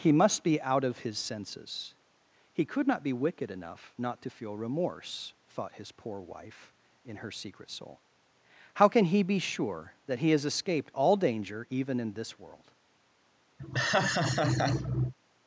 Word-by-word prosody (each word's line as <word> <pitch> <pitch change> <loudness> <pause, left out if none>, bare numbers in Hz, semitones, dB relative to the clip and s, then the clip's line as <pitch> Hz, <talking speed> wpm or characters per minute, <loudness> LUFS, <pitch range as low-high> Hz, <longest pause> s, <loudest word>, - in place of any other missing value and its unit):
He 165 - +7
must 190 +8 +6
be 160 -4 +3
out 135 +1 +2
of 125 -2 -2
his 110 -3 -4
senses; 105 -2 -7 0.6
he 165 - 0
could 285 - -2
not 265 - +2
be 140 - -1
wicked 140 - -2
enough 90 -3 -13
not 120 -1 -4
to 130 - -8
feel 105 -4 -10
remorse," 135 +11 -4
thought - - -9
his - - -14
poor 105 -4 -11
wife, 90 - -17 0.3
in - - -13
her - - -11
secret - - -11
souL' - - -12 0.7
How 205 - +10
can 205 -1 +6
he 200 +4 +4
be 195 0 +1
sure - - -4
that 130 -1 -3
he 160 -1 +4
has 150 -2 +4
escaped 150 0 -1
all 175 +9 +6
danger 110 - -2
even 130 -1 -2
in 110 -3 -4
this 115 +2 -9
world?" - - -22
135 Hz, 155 wpm, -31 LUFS, 115-170 Hz, 0.7 s, How